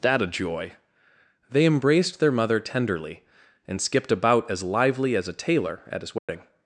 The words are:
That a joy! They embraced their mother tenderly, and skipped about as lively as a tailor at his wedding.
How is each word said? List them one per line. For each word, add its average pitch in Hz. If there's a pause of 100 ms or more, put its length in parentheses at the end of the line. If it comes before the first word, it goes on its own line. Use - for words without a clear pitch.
That 127
a 98
joy! 87 (760)
They 147
embraced 156
their 151
mother 113
tenderly, 90 (440)
and 95
skipped -
about 117
as 95
lively 123
as 92
a 90
tailor 92
at -
his -
wedding. - (220)